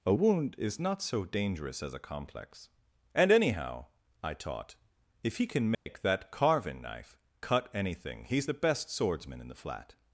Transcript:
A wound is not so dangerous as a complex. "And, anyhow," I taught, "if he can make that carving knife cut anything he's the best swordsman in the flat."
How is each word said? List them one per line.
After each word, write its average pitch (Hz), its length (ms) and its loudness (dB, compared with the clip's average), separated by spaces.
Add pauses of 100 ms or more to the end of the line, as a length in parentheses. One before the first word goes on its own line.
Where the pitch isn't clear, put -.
A 95 80 6
wound 165 460 4
is 104 220 -2
not 190 240 -2
so 101 240 -2
dangerous 87 560 -2
as 69 120 -6
a 65 60 -10
complex. - 680 -10 (460)
"And, 185 160 6
anyhow," 80 540 4 (360)
I 78 120 -4
taught, 62 420 -8 (480)
"if 226 140 -2
he 240 100 0
can 113 240 0
make - 300 -4
that 95 300 0
carving 101 500 0
knife 58 360 -12 (240)
cut - 320 0
anything 87 520 -4
he's 135 220 0
the 156 80 -2
best - 380 0
swordsman 71 500 -2
in 60 80 -12
the 62 60 -12
flat." 58 400 -10 (180)